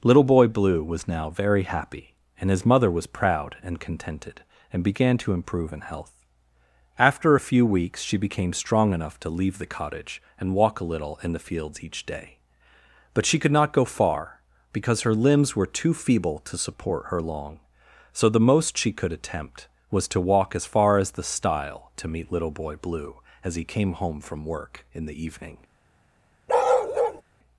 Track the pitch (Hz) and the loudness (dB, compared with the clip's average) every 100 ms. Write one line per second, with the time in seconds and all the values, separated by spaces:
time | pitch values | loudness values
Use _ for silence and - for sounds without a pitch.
0 | 123 131 131 131 120 110 98 85 80 82 | 8 6 8 6 6 4 2 2 -2 -6
1 | - 82 78 85 101 101 92 80 - - | -4 -6 -4 -4 0 0 0 -6 -6 -16
2 | - _ _ _ 95 92 113 127 110 85 | -18 _ _ _ 0 2 4 4 4 0
3 | - - 101 78 73 - - 85 - 82 | -6 -2 0 0 -4 -14 -12 -10 -8 -10
4 | - 76 - - _ _ _ 92 95 - | -8 -12 -14 -20 _ _ _ -2 -2 2
5 | 127 123 - 90 - 87 78 76 - 76 | 2 2 0 -4 -4 -6 -6 -10 -12 -12
6 | - _ _ _ _ _ _ _ _ - | -14 _ _ _ _ _ _ _ _ 4
7 | 131 - 165 139 - 127 117 95 85 - | 4 4 4 4 4 4 4 2 0 -6
8 | - 101 98 - 90 - - 110 107 85 | -4 -2 -2 -2 -2 -4 0 2 4 0
9 | 78 - - 82 95 95 80 - 76 80 | -4 -8 -8 -2 -2 -4 -12 -10 -10 -10
10 | - - _ _ 95 95 107 - 87 82 | -14 -18 _ _ -2 2 2 2 -4 -4
11 | 73 73 85 82 - 82 76 73 80 - | -6 -6 -6 -6 -6 -6 -6 -12 -12 -12
12 | - 80 - _ _ _ _ _ _ _ | -10 -12 -14 _ _ _ _ _ _ _
13 | _ - - 160 156 151 151 - 127 - | _ -2 0 0 2 2 4 2 0 2
14 | 92 76 80 - _ _ _ - - 110 | 0 0 -8 -18 _ _ _ -6 -2 0
15 | 117 110 127 143 139 107 92 - 170 165 | 0 2 4 4 4 0 -2 0 -2 0
16 | - 117 87 73 - - - - - 87 | 2 2 0 -6 -10 -8 -8 -8 -6 -6
17 | - 90 80 76 73 76 _ _ _ - | -4 -4 -4 -6 -10 -16 _ _ _ -20
18 | _ - 113 110 117 147 165 - 113 - | _ 2 4 6 6 6 2 -2 -4 -2
19 | 87 80 - 80 73 - - _ _ 98 | -6 -6 -8 -10 -10 -16 -20 _ _ -2
20 | - 98 90 98 95 - - 107 104 101 | 0 -2 2 2 2 -6 -2 2 4 4
21 | 98 - - - 95 76 71 - - - | 2 -6 -8 -4 -2 -2 -6 -12 -18 -12
22 | 80 82 80 85 82 76 80 76 87 82 | -8 -8 -4 -4 -4 -6 -10 -8 -8 -8
23 | 73 - _ _ 92 82 80 - 98 85 | -8 -16 _ _ -8 -6 -6 -2 -2 -2
24 | 90 76 - 76 78 80 - - _ 85 | -6 -6 -10 -10 -8 -8 -10 -20 _ -12
25 | 78 73 80 - 73 - _ _ _ _ | -10 -8 -12 -12 -18 -20 _ _ _ _
26 | _ _ _ _ - 494 494 494 440 539 | _ _ _ _ -2 0 4 2 2 -2
27 | 466 - _ _ _ | -2 -4 _ _ _